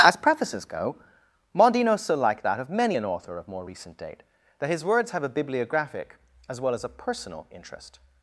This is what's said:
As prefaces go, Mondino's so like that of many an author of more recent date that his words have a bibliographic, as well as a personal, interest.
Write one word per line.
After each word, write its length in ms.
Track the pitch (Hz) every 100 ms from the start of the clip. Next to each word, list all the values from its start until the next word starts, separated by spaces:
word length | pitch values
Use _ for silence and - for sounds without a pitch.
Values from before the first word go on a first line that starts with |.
As 120 | 160
prefaces 500 | - 294 311 247 101
go, 300 | - 80 101 - _ _ _ _ _
Mondino's 460 | 175 233 240 233 208
so 140 | -
like 280 | 151 117 104
that 180 | 101 104
of 100 | 131
many 280 | 202 240
an 100 | 143
author 340 | 104 87 - 87
of 100 | 82
more 160 | 95
recent 340 | 90 92 87 80
date 280 | 78 - _ _ _ _
that 120 | 143
his 140 | 165
words 280 | 165 226 233
have 100 | 180
a 80 | 139
bibliographic, 880 | 131 143 131 117 156 151 95 - - _ _ -
as 100 | 123
well 140 | 131
as 100 | 117
a 40 | 123
personal, 580 | - - 233 - 80 -
interest. 480 | 180 - - - _ _ _